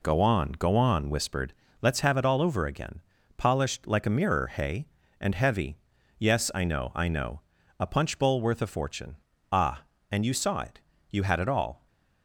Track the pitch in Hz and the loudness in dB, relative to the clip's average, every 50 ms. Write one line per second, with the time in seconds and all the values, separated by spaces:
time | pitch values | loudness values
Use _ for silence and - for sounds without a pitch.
0 | - 78 78 80 101 113 117 95 73 71 71 - - 85 98 117 127 127 104 78 | 0 2 2 4 4 4 4 2 0 -2 -4 -2 0 2 4 4 4 4 2 0
1 | 71 71 73 73 - - - 69 65 67 - _ _ _ _ _ - 120 127 - | 0 -2 -2 -2 -4 -4 -4 -6 -6 -6 -8 _ _ _ _ _ 0 0 0 2
2 | - 143 139 135 127 135 131 131 160 180 143 98 78 71 71 - 57 - - 80 | 0 2 2 2 2 2 2 2 0 0 0 0 -2 -2 -4 -8 -12 -12 -12 -16
3 | _ _ _ _ _ _ _ - - 123 131 135 135 127 - - - - 107 104 | _ _ _ _ _ _ _ 2 2 4 4 4 2 -2 -2 -6 -2 0 0 2
4 | - 104 104 131 190 202 104 71 64 58 - - 73 69 80 113 151 _ _ _ | 2 2 0 2 2 2 0 0 0 -2 -4 -4 -4 -2 -4 -6 -8 _ _ _
5 | _ _ _ _ - 98 92 90 131 135 113 98 76 67 69 _ _ _ _ _ | _ _ _ _ -2 -2 0 2 2 2 2 0 -4 -4 -8 _ _ _ _ _
6 | _ _ _ - - 107 113 117 - - - 95 90 85 78 69 62 - - - | _ _ _ 0 2 2 4 4 0 -2 -2 -2 0 0 0 -2 -2 -4 -4 -2
7 | 85 85 80 73 65 58 64 - _ _ _ _ _ _ _ _ - - - 135 | -2 0 0 -2 -2 -4 -6 -12 _ _ _ _ _ _ _ _ -6 -2 0 0
8 | 160 160 - _ 139 135 131 127 110 117 113 - 120 101 - 82 73 71 - - | 0 0 0 _ 2 2 2 2 0 0 0 0 -4 -4 -4 -6 -6 -6 -6 -10
9 | - 76 76 - _ _ _ _ _ _ 98 92 85 69 65 - - _ _ _ | -12 -12 -14 -18 _ _ _ _ _ _ 2 2 2 2 -2 -6 -16 _ _ _
10 | _ _ 101 104 107 120 131 - - 196 196 92 58 - - - _ _ _ _ | _ _ -2 0 0 0 -2 0 -2 -2 -2 -2 -6 -8 -12 -20 _ _ _ _
11 | _ _ - 101 95 101 87 80 92 113 139 110 62 58 67 - _ _ _ _ | _ _ -2 -2 2 2 2 2 2 0 0 -2 -2 -4 -6 -14 _ _ _ _
12 | _ _ _ _ | _ _ _ _